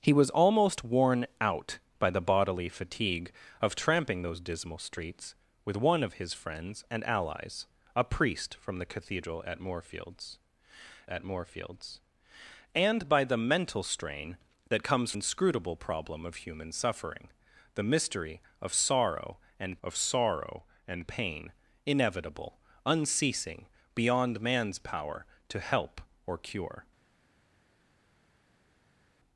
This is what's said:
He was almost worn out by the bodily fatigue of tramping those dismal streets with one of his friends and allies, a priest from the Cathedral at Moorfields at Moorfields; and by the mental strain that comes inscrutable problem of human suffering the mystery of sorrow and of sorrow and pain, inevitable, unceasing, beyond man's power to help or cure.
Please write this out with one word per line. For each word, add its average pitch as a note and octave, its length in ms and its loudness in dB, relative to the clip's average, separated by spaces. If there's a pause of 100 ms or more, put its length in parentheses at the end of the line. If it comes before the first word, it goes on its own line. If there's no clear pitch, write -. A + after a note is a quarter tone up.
He D3+ 120 6
was C#3 180 8
almost G3+ 520 6
worn B2 440 4 (120)
out G2+ 380 0 (220)
by F#2+ 100 6
the F#2 120 2
bodily F#2 480 4
fatigue F2+ 640 -4 (300)
of G#2+ 140 2
tramping C3 480 2
those E2 160 -4
dismal E2 400 -6
streets - 560 -10 (280)
with G2+ 140 -2
one D#3 240 4
of G#2 140 -2
his F2+ 180 -6
friends E2 560 -8
and A2+ 160 -4
allies, - 640 -2 (280)
a B2 80 4
priest - 520 0
from F#2+ 220 -8
the F2 80 -4
Cathedral F2 600 -6
at F2+ 140 -8
Moorfields F2 800 -8 (720)
at F2 140 -6
Moorfields; F2+ 800 -8 (720)
and G3 360 2
by C#3 160 6
the B2 100 2
mental B2 460 0
strain D2+ 560 -8 (320)
that G#2+ 120 2
comes B2 300 2
inscrutable F2+ 640 0
problem D#2+ 480 -6
of E2 120 -10
human D#2+ 360 -12
suffering - 580 -4 (440)
the G#2 100 -2
mystery G2+ 600 0 (180)
of F#2+ 140 -6
sorrow - 640 2 (200)
and F#2 240 -6
of F2+ 140 -6
sorrow - 680 0 (220)
and F2 220 -6
pain, E2 440 -6 (320)
inevitable, G2 760 0 (260)
unceasing, C#3+ 800 0 (300)
beyond A#2+ 440 2
man's A2+ 380 0
power D2+ 480 -6 (220)
to - 100 -6
help F#2+ 420 -2 (280)
or F2 100 -4
cure. - 480 -8 (2500)